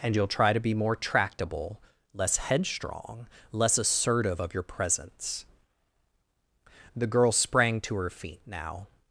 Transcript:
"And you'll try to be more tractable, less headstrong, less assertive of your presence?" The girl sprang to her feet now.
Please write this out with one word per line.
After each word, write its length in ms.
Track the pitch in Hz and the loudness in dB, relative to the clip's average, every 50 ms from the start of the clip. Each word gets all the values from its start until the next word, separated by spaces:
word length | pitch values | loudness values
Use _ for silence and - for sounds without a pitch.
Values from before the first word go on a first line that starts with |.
"And 140 | - 120 107 | 0 2 2
you'll 120 | 107 101 | 2 2
try 240 | 101 - - 117 104 | 0 2 4 4 4
to 80 | 107 113 | 4 2
be 140 | 113 113 110 | 2 0 0
more 220 | 107 107 110 113 | 2 0 0 0
tractable, 840 | - - - - 120 98 98 - - 95 85 85 76 78 78 107 - - - _ _ _ _ - | -2 -4 0 2 2 2 2 -2 -6 -6 -6 -4 -6 -6 -8 -10 -14 -18 -20 _ _ _ _ -4
less 240 | 98 95 90 - | -2 0 0 0
headstrong, 880 | - - - 127 151 190 - - - - - - 80 - - 113 113 120 - - - - - | 0 0 0 0 0 0 -2 -4 -6 -6 -8 -8 -10 -12 -12 -14 -14 -16 -18 -20 -20 -18 -8
less 260 | - 110 113 110 - | 0 2 2 4 4
assertive 640 | - 110 - - - - 123 117 120 110 98 90 85 | 2 2 2 2 2 2 2 2 2 2 0 0 -2
of 140 | 90 90 - | -4 -4 -4
your 100 | 95 87 | -6 -6
presence?" 800 | - - - 95 87 - - 76 - _ - - - - - - - - _ _ _ _ _ _ _ _ _ _ _ _ _ _ _ _ _ _ _ _ _ _ - - - - - _ | -6 -6 -4 0 0 0 -2 -4 -16 _ -12 -10 -8 -8 -10 -12 -16 -20 _ _ _ _ _ _ _ _ _ _ _ _ _ _ _ _ _ _ _ _ _ _ -20 -20 -20 -20 -14 _
The 120 | 120 120 | -4 -2
girl 260 | 113 113 123 123 117 107 | 2 4 4 4 6 4
sprang 480 | - - - - 127 120 117 113 110 | 2 0 2 4 4 4 4 2 -2
to 140 | - - 113 | -4 -4 -4
her 140 | 98 90 87 | -4 -4 -4
feet 320 | - - - 82 - - _ | -6 -8 -12 -12 -12 -14 _
now. 440 | - 101 82 76 80 80 92 98 - _ _ _ _ | -12 -10 -8 -8 -8 -10 -10 -14 -16 _ _ _ _